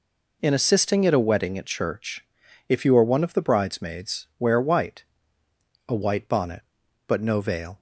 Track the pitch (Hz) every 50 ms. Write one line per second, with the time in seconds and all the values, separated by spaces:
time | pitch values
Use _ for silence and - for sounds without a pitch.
0 | _ _ _ _ _ _ _ _ - 151 139 131 - - 202 190 - - 208 196
1 | 196 180 151 131 113 107 107 98 92 90 95 95 - - - - 95 85 76 -
2 | - - - - _ _ _ _ _ _ - _ _ _ 131 - - 139 127 120
3 | 113 117 127 139 170 170 - - 160 - 123 104 98 92 - - 95 85 82 87
4 | 98 - - - - _ _ _ 123 117 117 120 127 147 170 156 92 - _ -
5 | _ _ _ _ _ _ _ _ _ _ _ _ _ _ _ _ _ - 127 104
6 | 95 101 104 101 - _ 123 104 90 87 82 - _ _ _ _ _ _ _ _
7 | _ - - 101 107 113 110 104 98 107 90 82 85 85 98 _